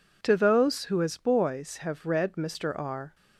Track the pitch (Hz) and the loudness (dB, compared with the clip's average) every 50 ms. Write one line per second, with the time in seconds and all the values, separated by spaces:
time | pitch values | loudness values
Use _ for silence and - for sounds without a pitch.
0 | _ _ _ _ - - 208 185 202 208 214 233 254 285 277 - - - 196 180 | _ _ _ _ 2 2 2 4 6 4 6 6 4 2 0 -4 -6 -2 0 0
1 | 170 160 - - _ 240 254 240 190 143 131 135 143 - - - 151 170 151 - | 0 0 -4 -4 _ 0 2 2 2 0 -2 -6 -10 -12 -14 -8 -6 -8 -8 -6
2 | - 160 165 156 180 190 - 170 156 160 - - - 156 - - 147 135 131 135 | -4 -2 0 0 0 -2 -2 -6 -6 -6 -6 -6 -6 -4 -4 -4 -6 -6 -8 -8
3 | 135 151 _ _ _ _ _ | -10 -14 _ _ _ _ _